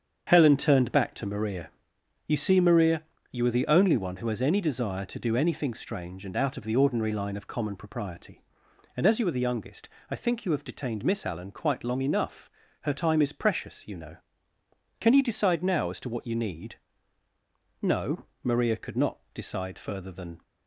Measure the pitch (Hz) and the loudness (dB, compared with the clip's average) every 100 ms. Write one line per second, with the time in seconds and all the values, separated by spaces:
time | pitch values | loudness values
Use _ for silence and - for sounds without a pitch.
0 | _ _ - 175 156 143 - 135 120 143 | _ _ 4 8 8 6 6 4 4 2
1 | 117 - 101 101 107 92 82 _ _ _ | 0 -4 -4 -2 -2 -4 -10 _ _ _
2 | _ _ - 151 - 185 175 170 165 160 | _ _ -2 0 4 4 6 6 6 2
3 | _ _ _ 120 120 117 127 160 196 127 | _ _ _ 0 2 2 4 4 6 2
4 | 92 90 113 104 131 202 170 123 110 95 | 0 -4 -4 0 0 2 0 -2 -2 -2
5 | 98 104 117 117 170 156 139 113 - 101 | -6 -4 0 2 2 0 -4 -6 -8 -8
6 | 87 92 98 101 143 - 107 117 139 120 | -8 -8 -6 -2 -2 -4 -2 2 2 2
7 | 110 107 101 101 - - 107 98 - 123 | -2 -2 -2 -6 -6 -4 -4 -6 -8 -8
8 | 101 87 - 104 _ _ _ _ _ - | -8 -10 -16 -20 _ _ _ _ _ 0
9 | 156 220 202 127 123 120 113 - - - | 0 2 -2 0 -2 -2 -6 -16 -20 -20
10 | _ 131 - 233 185 147 - - 127 110 | _ -6 -4 -4 -2 -4 -4 -8 -6 -2
11 | 127 208 - 85 95 - 160 131 120 131 | -2 -2 -4 -6 -10 -4 -2 -2 -4 -2
12 | 135 196 - - - _ _ _ - 135 | 0 -2 -2 -8 -20 _ _ _ -6 -2
13 | 165 160 143 - 214 - - - - 87 | 0 2 0 0 -2 -2 -8 -16 -12 -12
14 | 78 - _ _ _ _ _ _ _ _ | -12 -16 _ _ _ _ _ _ _ _
15 | 226 269 240 - 190 170 180 170 90 95 | 4 4 2 0 0 2 0 0 0 -4
16 | 120 113 120 117 110 80 90 - _ _ | -6 -6 -4 -2 -2 -6 -12 -14 _ _
17 | _ _ _ _ _ _ _ _ 196 107 | _ _ _ _ _ _ _ _ 0 0
18 | 101 175 - _ 123 120 120 110 - 110 | 0 -6 -8 _ -2 0 2 0 -2 -2
19 | 143 - _ - - 101 92 90 - 98 | -2 -4 _ -12 -6 -6 -6 -8 -8 -8
20 | 92 90 87 85 _ _ | -8 -10 -10 -10 _ _